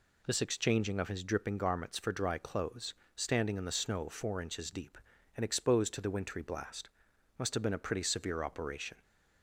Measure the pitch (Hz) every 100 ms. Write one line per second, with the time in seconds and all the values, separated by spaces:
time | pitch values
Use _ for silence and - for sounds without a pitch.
0 | _ _ - 123 - - - 113 104 98
1 | 92 98 92 110 - 101 98 90 - -
2 | - 95 95 82 - 104 82 120 - -
3 | _ - - 123 107 101 90 - - 98
4 | 76 - 110 95 82 - 80 - 76 -
5 | - - _ - 113 - - 120 104 -
6 | 101 98 92 92 80 80 - - - _
7 | _ _ _ - 123 - 107 92 - 98
8 | - - 95 82 73 - 76 73 - -
9 | _ _ _ _